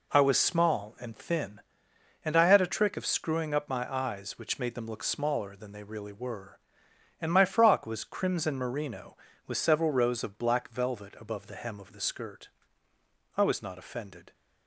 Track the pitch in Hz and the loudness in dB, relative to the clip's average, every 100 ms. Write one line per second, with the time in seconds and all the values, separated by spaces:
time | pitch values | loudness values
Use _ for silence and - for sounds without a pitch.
0 | _ 147 139 127 - 170 170 120 104 - | _ 4 6 4 2 2 2 2 -4 -10
1 | 117 113 - 165 101 104 _ _ _ _ | -12 -12 -4 -4 -4 -10 _ _ _ _
2 | _ _ 156 165 170 196 180 - - - | _ _ 0 4 8 6 6 0 0 0
3 | - - - 160 156 147 147 127 123 131 | -4 -4 -2 -2 0 -2 -2 -4 -2 -2
4 | 131 98 95 - 110 - 123 120 113 110 | -2 -4 -10 -12 -8 -2 -2 -4 -6 -6
5 | - - 147 139 101 101 104 104 104 107 | -6 -2 -2 -2 -4 -10 -12 -12 -8 -8
6 | 104 101 123 107 95 - _ _ _ _ | -8 -8 -8 -8 -10 -20 _ _ _ _
7 | _ _ 165 180 190 - 226 139 - 110 | _ _ 2 4 4 6 6 6 0 -6
8 | - - 185 180 156 135 127 139 147 95 | -6 -4 -2 0 -2 -2 -2 -2 -4 -6
9 | - - - _ - - - 156 160 135 | -12 -20 -20 _ -6 -2 2 4 4 4
10 | 120 120 110 - 120 123 - 117 127 113 | 4 2 -4 -2 2 2 0 -4 -2 -4
11 | 101 - 110 104 - 98 117 101 98 101 | -10 -16 -6 -6 -6 -10 -8 -10 -14 -6
12 | - - 110 98 - _ _ _ _ _ | -6 -6 -10 -10 -20 _ _ _ _ _
13 | _ _ _ - 196 123 104 92 - 123 | _ _ _ 0 2 2 -4 -10 -8 -8
14 | 101 87 - _ _ _ | -8 -16 -20 _ _ _